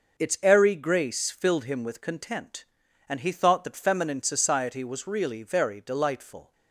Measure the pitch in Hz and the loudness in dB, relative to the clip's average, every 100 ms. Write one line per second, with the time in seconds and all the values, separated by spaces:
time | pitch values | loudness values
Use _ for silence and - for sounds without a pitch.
0 | _ _ 156 - 190 202 202 175 143 180 | _ _ -4 2 6 8 6 2 0 0
1 | 135 - - - 185 165 117 135 117 - | 0 -4 -8 0 0 0 -2 -6 -6 -8
2 | - 165 - 220 - - - _ _ _ | -10 -10 -8 -10 -10 -18 -18 _ _ _
3 | _ 139 160 175 180 180 151 - 196 185 | _ -6 -6 2 4 4 -2 -4 -2 0
4 | 165 135 - 139 - 143 127 131 127 135 | -2 -2 -4 -2 0 0 -2 -6 -8 -10
5 | - 208 160 113 107 180 131 101 104 135 | -6 -4 -4 -6 -2 0 0 -4 -6 -2
6 | 147 131 - - - _ _ | -2 -4 -12 -20 -20 _ _